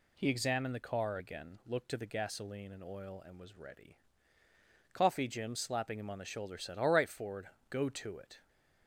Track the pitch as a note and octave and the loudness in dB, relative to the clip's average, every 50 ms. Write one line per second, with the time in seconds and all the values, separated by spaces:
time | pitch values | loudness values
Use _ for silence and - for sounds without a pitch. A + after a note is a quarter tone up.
0 | _ _ _ - - C#3+ C3 A#2+ A2+ C3 B2+ C3 C3 C3 B2 A2+ - - - A#2 | _ _ _ 2 4 4 4 4 4 4 4 4 2 0 -2 -4 -2 0 2 2
1 | A2 G#2+ G2+ F#2 F2+ - E2+ D2+ D2+ E2 F#2 G2+ - A2 A#2+ B2 - - - A#2+ | 2 2 0 -2 -4 -6 -8 -8 -8 -10 -14 -16 -6 -2 -2 -2 0 -2 -4 -4
2 | A#2 G#2 - G#2+ G#2+ G#2 - - G#2+ G2+ G2+ G2+ G2+ G2 G2 F#2+ F2+ F2 G2 G2 | -2 -2 -2 -2 -2 -2 -2 -6 -6 -6 -6 -6 -8 -8 -8 -8 -8 -6 -6 -6
3 | G2 F#2+ F#2+ F#2+ E2+ F2 F2+ F2+ F2+ F#2 - F2 D2+ C2+ B1 - - - - _ | -6 -6 -8 -10 -10 -12 -12 -12 -12 -14 -12 -12 -12 -12 -12 -14 -18 -20 -20 _
4 | _ _ _ _ _ _ _ _ _ _ _ - _ _ - - _ _ _ - | _ _ _ _ _ _ _ _ _ _ _ -20 _ _ -20 -20 _ _ _ 6
5 | F3+ F#3 - - C3+ A#2+ - A#2 A2 A2 A#2+ - - - B2+ A#2 A2+ - A2 G#2+ | 6 6 6 4 0 0 0 -2 -2 -2 -2 -2 -2 0 0 0 0 0 -4 -4
6 | G#2 G2+ G2+ F#2+ F#2 - - A#2 G#2 F#2+ F#2 E2+ - - F2 G2 B2 D3+ E3 E3 | -4 -4 -4 -6 -6 -6 -4 -4 -4 -4 -4 -6 -6 -6 0 4 6 8 8 8
7 | C#3 - - - A2+ G2+ G2 G2 F#2+ - - _ _ _ - C3 C#3+ C#3 C3+ - | 6 6 -2 -6 -4 -4 -4 -4 -6 -10 -16 _ _ _ 0 2 2 2 0 -2
8 | - A2+ F2+ C2+ - _ - - - _ _ _ _ _ _ _ _ | -6 -6 -6 -6 -12 _ -18 -20 -20 _ _ _ _ _ _ _ _